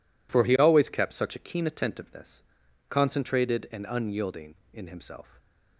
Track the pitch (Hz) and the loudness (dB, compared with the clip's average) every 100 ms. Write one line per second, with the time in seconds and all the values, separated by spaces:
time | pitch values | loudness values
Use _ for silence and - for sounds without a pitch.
0 | _ _ _ 127 113 131 156 156 135 - | _ _ _ 2 4 6 8 6 4 -2
1 | 98 - 110 - - 170 165 - 123 95 | -4 -2 -6 -6 -8 -4 -4 -2 -4 -4
2 | 85 - - - _ _ _ _ _ 143 | -14 -18 -18 -20 _ _ _ _ _ 2
3 | 139 143 127 127 123 120 120 104 101 120 | 2 0 0 0 2 0 -4 -10 -4 -2
4 | 110 101 98 87 76 - _ 117 90 87 | -2 -2 -4 -6 -14 -18 _ -14 -12 -12
5 | - - - - _ _ _ | -12 -14 -16 -20 _ _ _